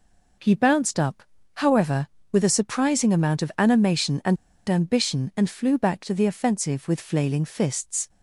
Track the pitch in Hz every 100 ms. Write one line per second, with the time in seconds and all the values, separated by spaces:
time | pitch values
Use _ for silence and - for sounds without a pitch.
0 | _ _ _ _ - 196 254 302 254 -
1 | 139 - - - - - 285 254 151 139
2 | 143 _ _ 196 190 - 208 - 277 285
3 | 226 180 156 156 156 - 214 240 202 170
4 | - 139 - 185 _ _ - 180 170 240
5 | - 139 131 - 196 - 247 277 196 175
6 | - 190 208 - 247 208 156 139 - 165
7 | - 156 143 143 156 - 165 - - -
8 | - _